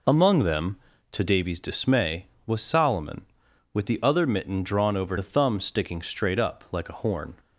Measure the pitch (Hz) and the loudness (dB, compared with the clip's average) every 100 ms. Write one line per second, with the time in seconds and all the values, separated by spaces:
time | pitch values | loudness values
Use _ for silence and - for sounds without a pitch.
0 | - 151 185 185 92 78 85 107 _ _ | 4 6 6 6 2 0 -2 -8 _ _
1 | _ - 92 95 87 85 - - - 131 | _ -4 2 2 2 -4 -4 -2 0 2
2 | 85 85 - _ - 110 - 165 151 95 | 0 -4 -10 _ -6 -4 0 2 2 0
3 | 73 - - _ _ _ _ 107 101 117 | -4 -12 -14 _ _ _ _ -4 -2 0
4 | 131 156 156 98 - 95 92 101 104 98 | 2 2 2 0 0 -4 0 0 2 0
5 | 95 90 95 147 135 104 - - 92 85 | -2 -4 -2 0 2 0 -2 -4 -4 -6
6 | - - 98 95 104 - - 87 - - | -8 -4 -2 0 -2 -6 -8 -8 -8 -6
7 | 113 87 76 82 _ | -4 -4 -6 -16 _